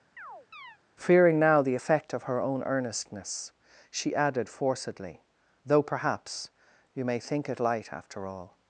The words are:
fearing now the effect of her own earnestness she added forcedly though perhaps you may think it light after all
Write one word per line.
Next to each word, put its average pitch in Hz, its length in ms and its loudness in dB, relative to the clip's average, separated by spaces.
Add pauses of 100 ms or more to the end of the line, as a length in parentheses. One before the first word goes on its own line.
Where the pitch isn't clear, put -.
(960)
fearing 175 400 6
now 156 240 6
the 131 140 0
effect 147 400 0
of 123 80 -6
her 123 180 -2
own 127 240 -2
earnestness 117 880 -6 (380)
she - 260 -4
added 131 320 2
forcedly 113 760 -4 (440)
though 147 160 6
perhaps 135 640 -4 (460)
you 131 100 -4
may 123 160 0
think 147 300 -4
it 120 100 -4
light 117 320 0
after 95 340 -10
all 95 300 -10 (140)